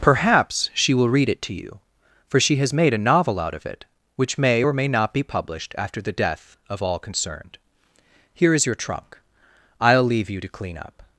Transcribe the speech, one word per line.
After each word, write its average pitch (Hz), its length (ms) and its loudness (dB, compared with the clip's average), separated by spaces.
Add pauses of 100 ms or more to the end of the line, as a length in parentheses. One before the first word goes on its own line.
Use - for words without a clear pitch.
Perhaps 151 720 2
she - 220 0
will 123 160 2
read 135 180 2
it - 140 -4
to - 100 -10
you, - 260 -12 (480)
for 135 120 2
she 147 160 2
has 135 180 -2
made 147 200 2
a 107 120 -2
novel 131 340 2
out 82 140 -4
of - 140 -10
it, - 180 -12 (300)
which - 220 -2
may 123 260 2
or 143 100 2
may 139 160 -2
not 113 260 0
be 143 100 0
published - 540 -8
after 101 240 -6
the 98 120 -6
death - 440 -4 (120)
of 101 120 -8
all 90 180 -2
concerned. - 580 -10 (760)
Here 165 200 4
is 147 120 2
your 117 100 -2
trunk. - 420 -10 (640)
I'll 123 240 6
leave 113 260 0
you 95 100 -6
to 92 80 -8
clean 87 300 -12
up." - 260 -16 (140)